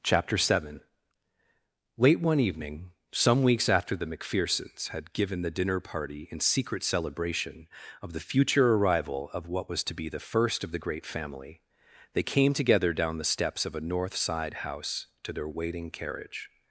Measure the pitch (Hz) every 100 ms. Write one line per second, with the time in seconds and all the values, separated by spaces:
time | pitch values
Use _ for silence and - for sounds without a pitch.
0 | - 85 - 98 - 87 76 73 _ _
1 | _ _ _ _ _ _ _ _ _ -
2 | 127 175 165 156 113 78 73 78 90 _
3 | _ - 127 127 127 120 - 92 - 90
4 | 82 80 - 101 85 - - - - 82
5 | 80 - 98 92 87 80 95 92 - 85
6 | 71 73 78 80 - - 127 101 - 92
7 | 80 73 85 80 78 76 80 - - -
8 | 87 82 - 131 135 143 123 110 98 85
9 | 71 69 71 90 82 90 - 85 - 80
10 | 80 76 - 117 117 - 87 85 90 78
11 | - 82 73 67 69 - _ _ _ -
12 | _ 92 - 143 139 143 120 104 87 80
13 | 82 80 78 - 82 - 85 80 80 90
14 | 92 - - 80 78 - - 71 - -
15 | - _ - 78 78 78 82 85 85 -
16 | 73 69 - - - _ _